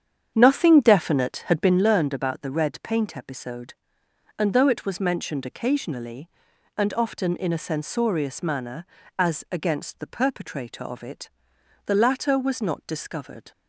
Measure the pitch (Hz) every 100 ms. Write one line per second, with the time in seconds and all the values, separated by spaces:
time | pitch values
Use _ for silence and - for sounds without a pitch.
0 | _ _ _ 226 247 262 339 311 233 196
1 | - 143 127 - - 165 185 180 208 208
2 | 147 127 135 - 139 147 151 - - 226
3 | 214 131 - 131 127 120 120 - _ _
4 | _ _ _ - 208 233 277 240 202 180
5 | 185 175 - 147 127 - 240 285 - 127
6 | 117 120 160 _ _ _ _ - 202 -
7 | 226 - 180 175 180 165 - 156 156 -
8 | 233 170 139 - 170 139 120 131 - -
9 | - - 175 156 - 170 175 147 - -
10 | 160 - 269 - - 143 120 - 123 123
11 | 120 - - _ _ _ _ _ - 202
12 | 233 262 - 269 262 254 196 - - 156
13 | - 151 - - - _